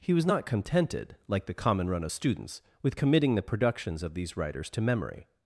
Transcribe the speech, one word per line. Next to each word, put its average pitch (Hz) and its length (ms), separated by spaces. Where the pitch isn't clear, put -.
He 180 100
was 165 120
not 175 220
contented, 113 680
like 98 180
the - 80
common 95 340
run 87 160
of 80 80
students, - 520
with 135 140
committing 143 400
the 101 80
productions 104 600
of 82 100
these 87 240
writers 76 320
to - 120
memory. 107 460